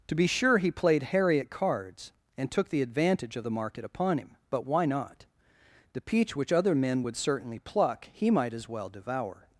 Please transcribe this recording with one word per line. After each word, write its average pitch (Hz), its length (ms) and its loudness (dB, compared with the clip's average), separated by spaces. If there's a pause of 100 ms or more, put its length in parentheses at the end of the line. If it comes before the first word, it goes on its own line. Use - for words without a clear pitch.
To 151 80 -2
be 175 120 4
sure 247 300 4
he 180 140 2
played 156 320 4
Harry 180 360 2
at 127 120 -2
cards, 104 640 -4 (260)
and 131 120 -4
took - 200 -2
the 147 120 0
advantage 131 540 0
of 117 100 -8
the 117 80 -4
market 110 320 -6
upon 175 360 -2
him; - 180 -14 (140)
but 123 120 -2
why 156 220 0
not? 135 400 -4 (680)
The 127 80 -8
peach - 340 0
which 143 180 -2
other 180 220 4
men 131 280 2
would 120 140 -6
certainly 123 440 -4
pluck, - 520 -2
he 214 180 0
might 127 220 2
as 113 160 -12
well 104 220 -8
devour. 107 580 -8 (120)